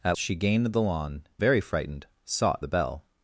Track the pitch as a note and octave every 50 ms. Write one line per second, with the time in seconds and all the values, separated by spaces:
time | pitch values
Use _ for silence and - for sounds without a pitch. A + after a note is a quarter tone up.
0 | - F2+ F2 - - - F#2+ E2 G2 G2+ G#2+ A2+ A#2+ A#2 G#2+ A2+ A2 G2+ E2+ D#2+
1 | D2+ D2 C#2+ D2 - _ _ - G2+ B2 C#3 G#2+ - - - D#2+ D2 D2 D2 C#2
2 | - _ _ _ _ - - - A#2 F#2+ C#2+ - D2 C#2 - F2 D#2 B1+ C2+ D2
3 | _ _ _ _